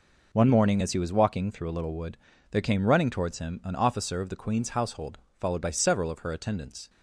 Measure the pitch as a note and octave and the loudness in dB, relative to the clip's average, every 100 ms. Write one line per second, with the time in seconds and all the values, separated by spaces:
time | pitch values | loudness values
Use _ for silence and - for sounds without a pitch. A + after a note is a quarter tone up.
0 | _ _ _ G#2+ A#2+ A#2 G#2 G2+ F#2 F#2 | _ _ _ 4 6 8 6 2 0 0
1 | F2 G2+ G#2+ F#2 G2 - E2 E2+ E2 D#2+ | 0 4 4 2 -4 -4 -6 -4 -4 -6
2 | E2 - _ _ _ G#2+ G2 G2 G2+ D#3+ | -8 -10 _ _ _ -2 0 2 4 4
3 | C#3+ G2+ E2+ - E2 F2 F#2+ F2+ A#2+ G#2+ | 2 0 -4 -4 -8 -6 -6 0 0 0
4 | - F2+ F#2+ F#2 - A2 A#2 A#2+ A#2+ - | -6 -6 -6 -8 -4 -2 -2 -4 -4 -6
5 | D2 - _ _ F#2+ F2 E2+ - - D3 | -12 -12 _ _ -4 -2 -4 -2 0 0
6 | E2 D#2+ E2+ E2 - G2+ C2 - - _ | -2 -6 -8 -6 -6 -6 -8 -16 -20 _